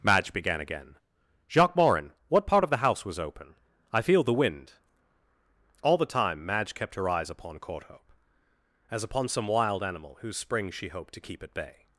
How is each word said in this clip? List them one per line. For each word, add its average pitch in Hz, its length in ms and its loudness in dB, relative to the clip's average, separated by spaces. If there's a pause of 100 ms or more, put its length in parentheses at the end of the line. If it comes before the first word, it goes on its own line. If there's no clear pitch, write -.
Madge 98 300 4
began 85 280 -2
again. 73 340 -10 (520)
'Jacques - 280 4
Morin, 95 360 4 (160)
what 202 180 4
part 196 180 4
of 156 60 -4
the 139 80 2
house 120 260 0
was 90 140 -8
open? 73 360 -10 (380)
I 110 100 2
feel 175 220 4
the 120 100 2
wind.' 92 400 0 (1080)
All 160 160 4
the 160 80 2
time 87 380 0
Madge 101 300 -2
kept - 200 -8
her 95 140 -2
eyes 85 220 -2
upon 80 280 -14
Courthope, - 540 -14 (760)
as 113 140 -6
upon 127 240 -4
some 110 200 -4
wild 104 340 0
animal 80 380 -6
whose 110 160 -10
spring 104 340 -4
she - 180 -10
hoped 85 260 -12
to - 60 -16
keep - 220 -14
at 78 120 -18
bay. - 320 -12 (140)